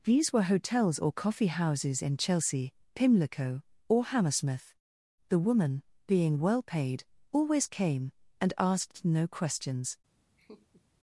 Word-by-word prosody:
These 265 +8 +4
were 230 -4 +4
hotels 195 - +2
or 150 -1 -1
coffee 210 - -1
houses 150 -5 -1
in 140 -1 -2
Chelsea, 140 -6 0 0.2
Pimlico, 150 - +2 0.3
or 235 +2 +4
Hammersmith. 145 - -1 0.6
The 185 - +4
woman, 165 - +1 0.2
being 165 -6 +3
well 215 +10 +2
paid, 140 - -4 0.3
always 295 -1 +2
came, 140 -9 -2 0.3
and 185 0 +1
asked 185 0 -1
no 165 -1 +2
questions. 135 -7 -4
170 Hz, 120 wpm, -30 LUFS, 140-215 Hz, 0.6 s, These